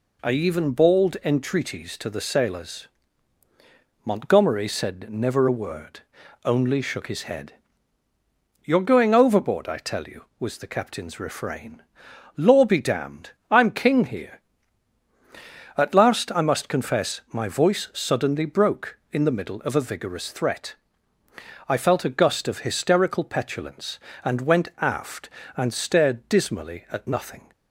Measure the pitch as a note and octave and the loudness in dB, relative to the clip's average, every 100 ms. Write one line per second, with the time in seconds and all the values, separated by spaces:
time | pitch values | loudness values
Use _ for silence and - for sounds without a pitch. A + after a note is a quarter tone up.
0 | _ _ B2 C3+ F3 F3 D#3 B2+ E3 F#3+ | _ _ -2 0 0 0 -2 4 6 6
1 | F#3+ - D#3+ D3 - F#3 - E2 E2+ - | 2 0 -2 -2 0 -4 -4 -10 -14 -10
2 | A#2 G#2 - D3 A#2 F2+ D#2+ - - _ | -8 -6 -2 0 0 -4 -12 -18 -20 _
3 | _ _ _ _ _ _ _ _ _ _ | _ _ _ _ _ _ _ _ _ _
4 | - G#2 - G3+ G3 G#2 G#2+ - G2+ F#2 | -8 -8 4 4 6 0 -4 -4 -6 -8
5 | G2+ G#2+ B2+ C3 C3 B2 G2 D#2 D#2 - | -10 -4 0 2 2 0 -6 -10 -14 -20
6 | _ _ - _ B2+ B2 B2+ C#3 B2 - | _ _ -20 _ 0 0 2 -2 -4 -8
7 | - G#2 - D#2 D2 _ _ _ _ _ | -8 -10 -8 -12 -12 _ _ _ _ _
8 | _ _ _ _ _ _ - E3+ F#3+ B3+ | _ _ _ _ _ _ 0 0 4 4
9 | A3 A3+ C4 G#3 - E2 - D#2+ - F#2+ | 6 6 6 4 0 -4 -6 -8 -6 -8
10 | D2 - - _ A#2 - - A#2+ - - | -8 -16 -20 _ -8 -8 -10 -8 -8 -12
11 | E2+ - E2+ - G2 D#2 - - _ _ | -12 -12 -12 -8 -8 -8 -14 -20 _ _
12 | - - - - F3 C4+ B3 E3+ A#2+ F2+ | -20 -20 -18 0 4 6 6 2 2 -4
13 | C#2+ C#2+ - _ _ A3+ A3+ - B3 C4 | -6 -14 -20 _ _ 4 4 2 2 2
14 | E3 F2+ D2 - _ _ _ _ _ _ | 0 -4 -12 -18 _ _ _ _ _ _
15 | _ _ _ - - - - - C#3+ F#3+ | _ _ _ -20 -20 -20 -8 -2 4 6
16 | A#3 A3+ - F3+ D#3 C3+ - C#3+ - A#2 | 6 4 -2 0 2 0 0 -4 0 -2
17 | F#2 - _ A#2 G#2+ G#2+ E3+ G#3 - - | -2 -8 _ -6 -4 2 2 2 -8 -10
18 | - B2+ C#3 C#3+ D#3 F#3+ G#3 - - - | -2 0 0 -2 -2 2 2 0 -10 -16
19 | _ D#3 D3+ A2 F#2 G2+ C#3+ C#3 B2+ G2 | _ 0 0 0 -6 -8 -2 -2 -2 -8
20 | G2+ F2 - - D3 - - - _ _ | -8 -8 -12 -4 -4 -4 -12 -18 _ _
21 | _ _ _ - - - - C3 - F3+ | _ _ _ -20 -20 -20 -4 0 2 2
22 | D#3 B2+ D#3+ - - G#2+ A#2+ - - F3+ | 0 2 2 2 -6 -4 -6 -4 2 2
23 | F#3 - D#3+ D3 - - D2 - - - | 2 -2 -4 -6 -6 -10 -12 -12 -14 -14
24 | - - C3+ B2 C3+ E3+ E3+ - D3 G2 | -18 -8 -4 -2 2 2 0 -4 -2 -2
25 | - - - - - - B2 - - F3 | -8 -16 -18 -20 -14 -4 -4 -4 0 4
26 | D3 A#2+ _ G#3 - G2 D#2 F2 _ G#2+ | 4 0 _ 0 0 -8 -8 -14 _ -10
27 | - B2 - - _ _ _ | -6 -6 -6 -20 _ _ _